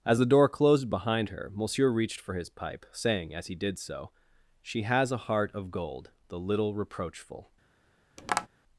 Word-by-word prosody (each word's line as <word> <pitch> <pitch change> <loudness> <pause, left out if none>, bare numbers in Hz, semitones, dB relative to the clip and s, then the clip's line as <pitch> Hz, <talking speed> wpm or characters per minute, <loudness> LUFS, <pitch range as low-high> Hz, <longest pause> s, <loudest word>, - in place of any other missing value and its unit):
As 115 +1 +4
the 125 - +5
door 140 +2 +9
closed 145 -3 +5
behind 110 +1 0
her, 95 - -10
monsieur 110 +6 +2
reached 115 -3 -1
for 95 - -8
his 85 -2 -6
pipe, - - -10
saying, 90 -9 -1
as 85 +1 -8
he 90 - -8
did 100 0 -3
so, - - -9 0.5
"She 115 - -4
has 125 +4 +3
a 125 -5 -4
heart 105 -2 +1
of 95 -3 -9
gold, - - -7 0.2
the 90 - -9
little 105 +3 0
reproachful." 100 -2 -8
105 Hz, 170 wpm, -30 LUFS, 95-120 Hz, 0.5 s, door